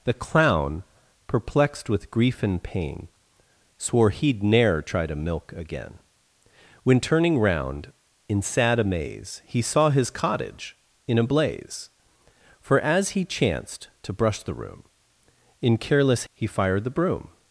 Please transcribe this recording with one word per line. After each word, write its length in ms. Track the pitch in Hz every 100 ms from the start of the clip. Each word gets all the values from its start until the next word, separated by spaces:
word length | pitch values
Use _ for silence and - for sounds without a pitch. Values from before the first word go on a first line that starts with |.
The 100 | -
clown, 680 | - - 160 156 82 71 78 - _ _ _ -
perplexed 600 | 123 - 147 143 - -
with 200 | 101 -
grief 320 | 113 123 -
and 200 | 104 90
pain, 460 | - - 76 - - _ _ _ _ _ _ _
Swore 320 | - 120 110
he'd 320 | - 151 113
ne'er 400 | 104 113 113 80
try 240 | - 92
to 100 | 78
milk 380 | 76 80 80 -
again: 460 | 85 78 73 - - _ _ _ _ _ _ _ _
When 160 | 127 127
turning 380 | - 160 170 147
round, 560 | 104 82 65 71 - _ _ _ -
in 140 | 101
sad 380 | - - 117 117
amaze, 640 | 101 87 67 52 98 -
He 160 | _ 123
saw 300 | - 151 156
his 180 | 139 120
cottage 680 | - 165 - 50 - - _ _ _ -
in 120 | 117
a 40 |
blaze: 680 | 117 143 135 50 - - - _ _ _ _ _ _ _
For 200 | - 135
as 300 | 147 175 196
he 160 | 196
chanced 640 | 175 - 120 69 - - - _
to 100 | -
brush 280 | 95 113 101
the 120 | -
room, 320 | 62 50 - _ _ _ _ _ _ _ _
In 160 | 127 113
careless 480 | - 143 139 120 -
he 140 | _ 107
fired 380 | - 95 95
the 60 | 117
broom. 420 | 147 180 85 - _ _